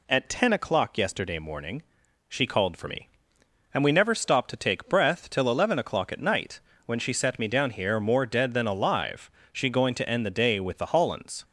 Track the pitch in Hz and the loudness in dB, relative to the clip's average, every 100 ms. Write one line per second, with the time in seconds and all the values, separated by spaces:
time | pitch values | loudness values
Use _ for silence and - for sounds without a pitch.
0 | - 131 - - 233 202 - 160 113 - | 2 0 0 0 2 2 2 2 2 0
1 | 98 - 90 82 78 76 76 131 _ _ | -2 -2 -4 -4 -6 -8 -8 -10 _ _
2 | _ _ _ - 127 110 95 82 - - | _ _ _ -2 2 2 2 -2 -10 -10
3 | - _ _ _ _ _ _ - 143 160 | -14 _ _ _ _ _ _ 2 4 4
4 | 214 220 - 139 - - 120 95 - 190 | 2 0 2 2 2 -4 -2 -2 0 2
5 | 147 170 - - 127 127 214 165 - 101 | 2 0 -4 0 2 2 2 0 -2 -4
6 | 92 - 170 170 - - _ _ - 117 | -2 -4 -2 -2 -4 -16 _ _ -6 -4
7 | - 120 131 - 110 123 139 110 95 110 | -2 -2 -2 -2 -2 0 0 -2 -2 0
8 | 104 127 127 120 127 120 113 98 147 120 | 2 2 2 0 0 0 0 0 0 0
9 | 62 50 - _ - - 135 123 127 120 | -4 -10 -18 _ -14 -4 0 2 0 0
10 | - 120 107 95 120 104 92 - 87 160 | -2 -2 -2 2 2 2 -2 -6 0 2
11 | 151 82 - - - | 2 -4 -12 -16 -14